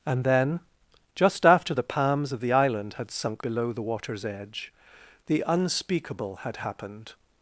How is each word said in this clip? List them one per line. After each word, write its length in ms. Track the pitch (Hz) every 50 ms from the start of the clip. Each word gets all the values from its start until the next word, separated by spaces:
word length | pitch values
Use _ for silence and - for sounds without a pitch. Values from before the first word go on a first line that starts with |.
| _
And 180 | 151 127 127 123
then, 360 | 131 131 131 131 143 165 175 _ _ _ _ _ _ _ _ _ _ _
just 300 | - 180 196 - - -
after 280 | 170 175 175 - -
the 120 | 156 131 120
palms 480 | - - 151 135 139 143 143 147 131
of 80 | 135 110
the 120 | 123 120
island 420 | 123 135 139 135 113 104 101 104 -
had 140 | - 120 -
sunk 320 | - - - 117 107 104
below 300 | - 123 113 120 117 120
the 100 | 113 123
water's 420 | 107 113 113 104 - - 113 101 107
edge, 480 | 107 101 98 101 104 107 - - - _ _ _ - - - - - - _ _
the 180 | - 160 151 -
unspeakable 920 | - 165 180 185 175 - - - - 185 160 - - - - 110 98 95 - -
had 140 | 120 110
happened. 540 | - - 107 101 - 107 101 104 107 113 - - _ _ _ _ _